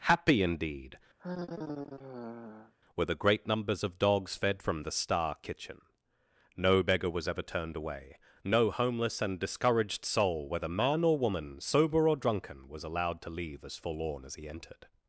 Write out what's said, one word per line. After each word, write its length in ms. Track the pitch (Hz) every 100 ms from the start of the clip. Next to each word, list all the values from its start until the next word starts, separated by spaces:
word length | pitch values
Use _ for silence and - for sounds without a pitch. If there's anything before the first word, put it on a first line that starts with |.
Happy, 360 | - 170 - 123
indeed, 560 | 92 82 80 69 65 - _ _ 180 180 175 165 156 143 143 135 135 127 117 117 113 107 - _ _ -
were 80 | 82
the 100 | 80
great 320 | 101 104 -
numbers 340 | 110 104 101
of 160 | 101 90
dogs 380 | 101 101 92 -
fed 260 | 101 95
from 220 | - 80
the 80 | 76
"Star" 440 | - - 90 80 73
kitchen. 440 | - - - - _ _ _ _ _ _ _ -
No 260 | 92 95
beggar 260 | 90 92 92
was 200 | 85 82
ever 120 | 85
turned 360 | - 90 82 80
away. 400 | 78 69 67 - _ _
No 280 | 98 113 110
homeless 500 | 90 123 120 117 -
and 160 | 104 92
discouraged 680 | 98 - 127 117 101 -
soul, 460 | - - 98 80 71
whether 180 | 85 80
man 360 | 90 127 156
or 160 | 165 151
woman, 420 | 117 90 73 69
sober 480 | - 139 160 160 160
or 60 | 147
drunken, 520 | 123 104 - 69 67
was 160 | 78
allowed 380 | 78 85 87 85
to 80 | -
leave 340 | 82 85 71
as 140 | 71 -
forlorn 480 | 87 78 80 71 67
as 80 |
he 160 | 76 76
entered. 400 | 80 - - - _